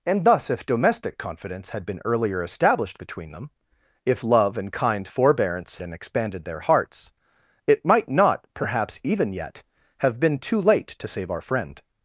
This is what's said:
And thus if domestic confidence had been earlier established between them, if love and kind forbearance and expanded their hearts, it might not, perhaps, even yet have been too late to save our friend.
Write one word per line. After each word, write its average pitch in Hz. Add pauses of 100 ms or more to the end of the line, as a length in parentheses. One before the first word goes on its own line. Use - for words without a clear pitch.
And 180
thus 214
if -
domestic 131
confidence 90
had 101
been 95
earlier 110
established 151
between 82
them, 107 (520)
if 127
love 113
and 98
kind 107
forbearance 113
and 87
expanded 95
their 80
hearts, - (540)
it 143
might 208
not, 147
perhaps, 110
even 151
yet 82 (340)
have 123
been 151
too 214
late 185
to -
save 92
our 82
friend. 95 (220)